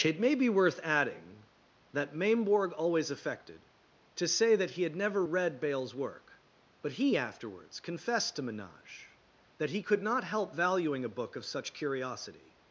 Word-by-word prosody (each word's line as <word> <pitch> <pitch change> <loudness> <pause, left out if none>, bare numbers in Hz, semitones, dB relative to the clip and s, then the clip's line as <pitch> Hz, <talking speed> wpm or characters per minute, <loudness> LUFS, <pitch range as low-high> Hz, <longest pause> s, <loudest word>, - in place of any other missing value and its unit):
It 155 +1 +2
may 250 +5 +5
be 265 -4 +4
worth 190 -4 +4
adding, 115 - 0 0.5
that 145 +1 -2
Maimbourg 205 0 +3
always 160 -2 +1
affected 140 - -8 0.5
to 175 - -1
say 220 +7 +6
that 190 -4 0
he 180 - -2
had 165 -2 -2
never 200 0 +1
read 175 0 0
Bayle's 135 -5 -2
work, 135 +2 -9 0.4
but 150 - -5
he 270 +4 +3
afterwards - - -7
confessed 200 +6 -2
to 145 - -4
Menage, 105 -9 -12 0.4
that 155 - -2
he 205 +1 -3
could 205 0 +2
not 240 +5 +1
help 210 -3 -3
valuing 170 -6 +1
a 120 - -3
book 105 - -7
of - - -9
such - - -5
curiosity. 130 -5 -6
170 Hz, 165 wpm, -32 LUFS, 145-205 Hz, 0.5 s, say